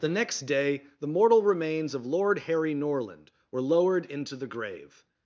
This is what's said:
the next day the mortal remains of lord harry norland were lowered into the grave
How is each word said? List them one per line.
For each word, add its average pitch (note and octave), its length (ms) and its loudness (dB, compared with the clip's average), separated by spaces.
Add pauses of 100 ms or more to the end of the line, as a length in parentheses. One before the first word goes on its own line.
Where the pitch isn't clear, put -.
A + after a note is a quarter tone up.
the D#3 80 -2
next G#3 380 -2
day C#3 340 0 (180)
the D3+ 60 -8
mortal G#3+ 380 6
remains D#3+ 500 0
of B2 140 -6
lord F#3 320 0
harry D#3+ 340 -2
norland C3 560 -4 (220)
were B2+ 100 -4
lowered E3+ 460 2
into C#3+ 280 -8
the B2+ 120 -8
grave G#2 580 -10 (200)